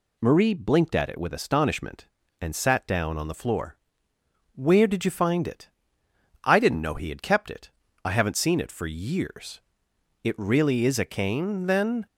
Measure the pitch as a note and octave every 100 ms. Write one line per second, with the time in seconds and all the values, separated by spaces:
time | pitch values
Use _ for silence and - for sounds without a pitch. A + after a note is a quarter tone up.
0 | _ _ A#2 D#3 A3 F#3 G2 D#3 E3 E2
1 | C#2 - E2+ D2+ - C#3+ C#3 - - -
2 | _ _ _ _ E2+ - C3 B2+ - F2+
3 | D#2+ D#2+ D#2 D#2+ A#2+ G2+ D#2 - _ _
4 | _ _ _ _ _ - C3+ G3 A3 F#3+
5 | F#3 - F3 F3 D#3 - - _ _ _
6 | _ _ _ _ - F3+ A3+ D#2+ D#2+ D#2
7 | E2 C#2+ - G#3 - - - _ _ _
8 | F#2+ G#2 G#2 - D#3+ E3+ D2 - E2+ D#2+
9 | G#2 F3+ A#2 - - - _ _ _ _
10 | _ _ A2+ A2 G2 C3 D3+ B2 B2 B2
11 | F#2+ - G2 A#2+ F#3 G3 F3+ F#3+ G#3+ A#3+
12 | G#3